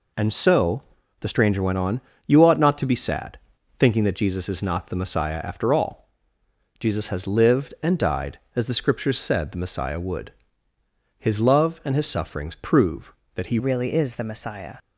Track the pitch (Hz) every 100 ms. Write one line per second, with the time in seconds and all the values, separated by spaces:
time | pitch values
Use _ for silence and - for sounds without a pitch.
0 | _ - 107 - - 170 87 117 _ _
1 | _ _ 110 - 107 98 95 92 92 120
2 | _ _ - 147 165 156 147 143 131 123
3 | - 76 - - _ _ _ _ 131 110
4 | 104 90 101 92 90 92 98 87 - 92
5 | 92 - 76 78 87 - 113 147 - -
6 | _ _ _ _ _ _ _ _ 113 104
7 | - 92 98 104 113 127 139 - 160 180
8 | 87 69 69 - _ - 120 117 - 120
9 | 143 127 - 104 80 90 87 - 67 80
10 | 90 80 - _ _ _ _ _ _ _
11 | _ _ 117 107 120 139 160 160 - 139
12 | 147 - 82 - 78 - - 151 92 78
13 | - _ _ - 95 117 131 123 123 156
14 | 139 117 110 107 - 104 87 - _